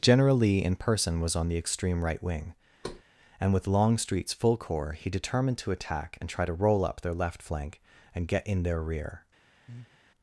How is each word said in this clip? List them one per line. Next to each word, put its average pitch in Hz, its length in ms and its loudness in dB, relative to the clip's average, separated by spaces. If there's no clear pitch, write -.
General 135 340 6
Lee 104 280 4
in 90 140 2
person 87 440 0
was 82 140 0
on 82 120 0
the 85 120 0
extreme 87 440 -2
right 82 200 -2
wing, 85 320 -6
and 98 140 2
with 95 160 0
Longstreet's 104 640 2
full 117 240 2
corps 76 360 -6
he - 140 -10
determined 123 520 -2
to - 100 -6
attack - 480 -6
and 90 120 -8
try 90 160 -2
to 87 80 -4
roll 98 320 2
up - 160 -6
their 87 120 -4
left 85 280 -4
flank 73 400 -8
and 87 120 -2
get - 200 -2
in 95 160 0
their 85 180 0
rear. 80 440 -6